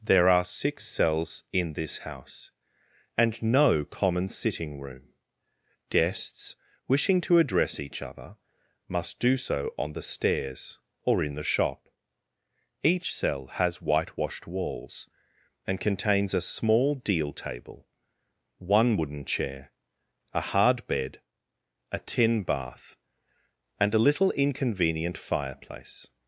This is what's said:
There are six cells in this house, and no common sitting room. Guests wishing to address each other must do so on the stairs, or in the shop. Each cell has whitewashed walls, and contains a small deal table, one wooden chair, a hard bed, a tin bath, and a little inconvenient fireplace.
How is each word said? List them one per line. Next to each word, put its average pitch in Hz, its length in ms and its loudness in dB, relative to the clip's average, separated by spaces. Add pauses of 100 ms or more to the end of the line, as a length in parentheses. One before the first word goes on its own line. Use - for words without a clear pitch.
There 92 240 6
are 90 160 6
six - 440 -4
cells 80 560 0 (100)
in 87 200 0
this 78 260 -6
house, - 500 -12 (640)
and 117 280 2
no 113 420 4
common 92 440 0
sitting 78 500 -4
room. 65 300 -10 (840)
Guests - 640 -2 (320)
wishing 180 340 2
to 175 160 4
address 98 420 2
each 71 220 -8
other 65 340 -10 (520)
must 87 320 -4
do 127 180 4
so 71 400 -2
on 76 160 -2
the 80 80 -4
stairs, 71 760 -2 (260)
or 107 180 4
in 73 120 -2
the 73 80 -6
shop. - 440 -2 (960)
Each 175 320 0
cell 71 320 -2
has 90 360 -2
whitewashed 78 680 -2
walls, 76 600 -6 (600)
and 95 120 -2
contains 101 540 0
a 92 80 0
small 120 540 0
deal 82 360 -2
table, 62 540 -10 (720)
one 104 400 4
wooden 73 300 -2
chair, 69 480 -6 (600)
a 82 80 0
hard 110 460 2
bed, 67 320 -2 (720)
a 95 80 -4
tin 113 440 0
bath, 67 520 -4 (840)
and 104 120 2
a 113 120 4
little 160 260 4
inconvenient 92 880 0
fireplace. - 920 -6 (180)